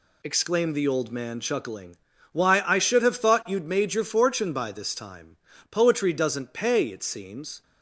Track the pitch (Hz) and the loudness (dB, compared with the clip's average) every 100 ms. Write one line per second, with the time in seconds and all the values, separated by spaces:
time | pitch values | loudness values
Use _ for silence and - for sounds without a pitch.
0 | _ _ 151 - - 170 170 147 143 131 | _ _ -6 -4 0 0 0 0 0 0
1 | 117 120 117 117 - 143 123 107 90 87 | -2 -6 -6 -8 -4 -6 -6 -12 -12 -20
2 | _ _ _ 151 185 190 180 190 - 240 | _ _ _ 0 4 4 4 0 4 4
3 | 240 - 220 220 202 190 156 190 208 220 | 4 2 2 2 2 -6 -2 0 0 -2
4 | 208 220 254 247 196 131 113 101 98 - | -2 2 2 2 -4 -4 -6 -8 -10 -10
5 | 104 90 82 80 _ - _ 208 240 - | -12 -16 -20 _ _ -20 _ 4 4 4
6 | 196 160 156 139 123 - 226 240 131 92 | 0 0 -2 -2 -8 -4 0 2 0 -4
7 | - 113 95 110 156 - _ _ | -10 -10 -12 -12 -14 -16 _ _